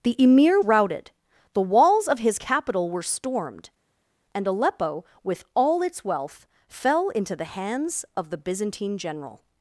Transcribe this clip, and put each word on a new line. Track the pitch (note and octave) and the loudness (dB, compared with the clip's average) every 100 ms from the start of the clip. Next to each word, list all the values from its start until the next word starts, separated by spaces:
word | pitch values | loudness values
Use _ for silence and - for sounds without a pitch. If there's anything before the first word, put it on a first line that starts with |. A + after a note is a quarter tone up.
The | A#3+ A#3 | -2 4
Emir | B3+ C4 D#4 G4 | 6 8 6 4
routed, | G#3+ A3 G3+ D#3+ - _ _ _ _ | 4 2 2 -4 -12 _ _ _ _
the | G3+ | -4
walls | F#3+ G#3 D#4+ G#4+ G#4 | 2 6 6 4 0
of | C4 | 0
his | A3+ G3+ | 0 -2
capital | - C4+ D4+ F#3+ E3+ | -2 -2 -2 -4 -2
were | F3 | -4
stormed, | - - C4 B3+ D3+ F2+ - _ _ _ _ _ _ | -6 -6 -4 -6 -6 -12 -20 _ _ _ _ _ _
and | G3+ | -6
Aleppo, | G3 F#3+ D4+ - D#3+ D3+ - _ | -4 0 -2 -2 -6 -6 -14 _
with | F#3+ F3 - | -6 -6 -4
all | B3 C4+ F4 | 0 2 0
its | F4+ - | -2 -6
wealth, | G3+ D#3 C#3 - _ _ _ | -6 -6 -6 -14 _ _ _
fell | - B3+ D#4 F#4+ | -4 0 0 0
into | A3 G3 E3 | -4 -6 -6
the | |
hands | E3 F#3+ G3 B3 D#4+ - - - | -8 -8 -6 -6 -6 -8 -8 -10
of | D#3+ | -8
the | E3 | -8
Byzantine | F3+ F#3 G#3 - G3+ G3+ | -6 -6 -6 -6 -6 -6
general. | E3+ D#3 C3+ G#2 _ _ | -8 -8 -12 -16 _ _